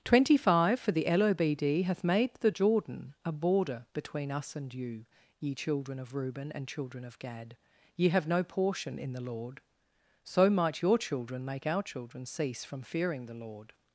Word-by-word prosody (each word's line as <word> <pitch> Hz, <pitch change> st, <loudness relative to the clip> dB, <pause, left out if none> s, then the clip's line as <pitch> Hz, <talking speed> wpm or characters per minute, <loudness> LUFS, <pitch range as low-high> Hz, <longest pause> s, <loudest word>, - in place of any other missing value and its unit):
Twenty 265 Hz, -1 st, +7 dB
five 175 Hz, +8 st, +6 dB
for 230 Hz, -3 st, 0 dB
the 160 Hz, -4 st, 0 dB
LOBD 170 Hz, -4 st, +3 dB
hath 185 Hz, -1 st, -2 dB
made 205 Hz, +8 st, +3 dB
the 220 Hz, -, +4 dB
Jordan 200 Hz, -, +1 dB
a 165 Hz, -, -1 dB
border 155 Hz, -7 st, 0 dB
between 150 Hz, -1 st, -6 dB
us 145 Hz, 0 st, -5 dB
and 140 Hz, -4 st, -8 dB
you, 120 Hz, -3 st, -8 dB, 0.3 s
ye 145 Hz, -2 st, -4 dB
children 135 Hz, -2 st, -3 dB
of 130 Hz, 0 st, -11 dB
Reuben 140 Hz, +2 st, -5 dB
and 135 Hz, -3 st, -8 dB
children 130 Hz, -3 st, -8 dB
of 120 Hz, -3 st, -15 dB
Gad; 120 Hz, -2 st, -12 dB, 0.4 s
ye 180 Hz, +1 st, +4 dB
have 175 Hz, -3 st, +2 dB
no 175 Hz, +1 st, +2 dB
portion 190 Hz, +2 st, -2 dB
in 130 Hz, -, -7 dB
the 125 Hz, -1 st, -8 dB
LORD; 120 Hz, +2 st, -9 dB, 0.6 s
so 185 Hz, +2 st, +5 dB
might 165 Hz, -4 st, +1 dB
your 210 Hz, +7 st, +5 dB
children 130 Hz, -, -5 dB
make 135 Hz, +2 st, -7 dB
our 170 Hz, +6 st, +1 dB
children 125 Hz, -, -10 dB
cease 125 Hz, -2 st, -4 dB
from 140 Hz, -2 st, -10 dB
fearing 165 Hz, -1 st, -3 dB
the 115 Hz, -1 st, -13 dB
LORD. 110 Hz, -2 st, -13 dB
145 Hz, 180 wpm, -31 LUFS, 125-180 Hz, 0.6 s, Twenty